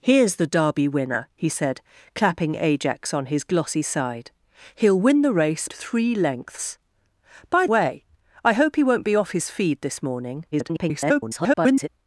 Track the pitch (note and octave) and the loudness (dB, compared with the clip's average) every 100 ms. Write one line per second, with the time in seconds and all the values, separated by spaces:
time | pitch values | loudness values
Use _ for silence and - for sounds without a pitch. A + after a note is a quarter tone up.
0 | - C4+ A3+ - D#3+ F3 D#3 D3 C#3+ C#3 | 4 4 4 0 0 2 2 2 0 0
1 | C3 A#2 - _ D#3+ - C#3+ B2+ _ - | -2 -4 -6 _ -4 -2 -4 -4 _ -20
2 | _ - G3+ E3+ D#3 D#3 D#3+ D3 C#3 A#2+ | _ 0 0 0 -4 0 0 0 -2 -4
3 | - D3 C3 D3 - F3 D3+ D#3 D3 D3+ | -6 -6 -2 -4 0 -2 0 -4 -4 -4
4 | B2+ A#2 - _ _ _ - - G#3+ F#3+ | -4 -6 -12 _ _ _ -20 0 2 4
5 | A#3 D4 C#4+ F#3 D#3 D#3 - - - A#3 | 4 4 4 4 2 0 -8 -12 -4 0
6 | A#3 A3 D#3+ B2 - - - - _ _ | 0 0 0 -2 -12 -12 -12 -14 _ _
7 | _ _ _ - - F4 F#4 A3 D#3 - | _ _ _ -20 -2 0 2 2 2 -4
8 | _ _ _ - A#3 A3 D#4 D4+ C4 A#3+ | _ _ _ -2 0 2 2 2 2 2
9 | F3+ G#3 G3+ F3 - - F3 C#3 C#3 - | 2 0 0 -4 -6 -2 -2 -2 -6 -6
10 | C#3+ B2 B2 C#3 - D3+ - E3 E3+ D3+ | -6 -6 -8 -12 -6 -4 -4 -4 -4 -2
11 | C#3+ D4 A2+ - F3+ D4 E3 C4+ D3+ _ | 0 0 0 -4 0 2 2 2 -2 _